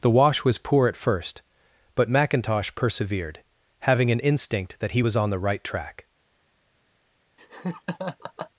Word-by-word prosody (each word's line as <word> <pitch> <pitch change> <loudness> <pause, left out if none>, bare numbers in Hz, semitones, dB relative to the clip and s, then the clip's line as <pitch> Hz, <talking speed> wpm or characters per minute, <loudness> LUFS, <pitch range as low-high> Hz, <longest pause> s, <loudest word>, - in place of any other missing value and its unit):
The 125 - +4
wash 135 +5 +5
was 125 -5 +3
poor 140 -3 +3
at - - -2
first, - - -2 0.5
but 125 -2 +2
McIntosh 125 -6 +1
persevered, 100 -8 -2 0.4
having 125 -2 +3
an 115 0 +2
instinct 120 -9 0
that 105 - -4
he 125 +1 +2
was 115 -1 +1
on 105 -2 +1
the 95 -2 -3
right 100 0 -2
track. - - -8
120 Hz, 135 wpm, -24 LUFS, 105-130 Hz, 0.5 s, wash